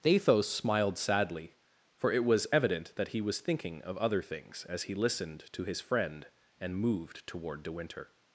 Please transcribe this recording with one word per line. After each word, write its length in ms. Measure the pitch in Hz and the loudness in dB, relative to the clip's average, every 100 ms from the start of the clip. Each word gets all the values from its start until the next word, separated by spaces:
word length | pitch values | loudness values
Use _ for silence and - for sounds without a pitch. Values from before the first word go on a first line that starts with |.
Athos 440 | 160 196 175 110 104 | 6 6 8 6 4
smiled 500 | - 117 107 101 92 | -2 2 4 2 0
sadly, 580 | - 101 95 82 82 _ _ _ _ | 0 2 2 -2 -10 _ _ _ _
for 160 | _ 127 | _ 0
it 140 | 123 | 2
was 220 | 120 110 - | 4 4 4
evident 420 | 147 123 85 85 - | 2 2 0 -4 -6
that 140 | 95 | -4
he 100 | 117 | -2
was 200 | 104 - | -2 -2
thinking 420 | - 160 90 80 | -2 -2 -4 -10
of 160 | - 95 | -10 -2
other 240 | 113 101 | 0 0
things 420 | - 80 - - - | -2 -10 -10 -16 -8
as 180 | 87 | -8
he 100 | - | -4
listened 580 | 98 117 - 85 78 - | 0 0 0 -8 -10 -12
to 120 | - | -8
his 160 | 92 87 | -6 -6
friend 460 | - 123 85 78 - _ _ _ | -2 -2 -2 -6 -16 _ _ _
and 180 | 90 92 | -6 -2
moved 480 | 117 101 80 - - | 0 -2 -4 -14 -12
toward 400 | 90 82 76 | -10 -8 -8
De 80 | 80 | -8
Winter. 380 | 82 82 - 67 _ _ | -8 -8 -12 -14 _ _